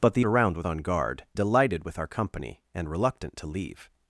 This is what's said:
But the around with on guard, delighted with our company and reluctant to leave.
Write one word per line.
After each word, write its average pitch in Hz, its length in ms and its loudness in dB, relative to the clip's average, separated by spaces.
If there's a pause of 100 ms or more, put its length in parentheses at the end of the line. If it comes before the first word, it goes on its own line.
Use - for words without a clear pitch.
But 117 140 4
the 123 100 4
around 107 320 4
with 85 100 -4
on 82 160 -2
guard, 78 540 -2
delighted 104 540 2
with 82 160 -10
our 78 80 -4
company 73 560 -6 (100)
and 82 160 -4
reluctant 92 460 -4
to - 100 -14
leave. 78 420 -8 (220)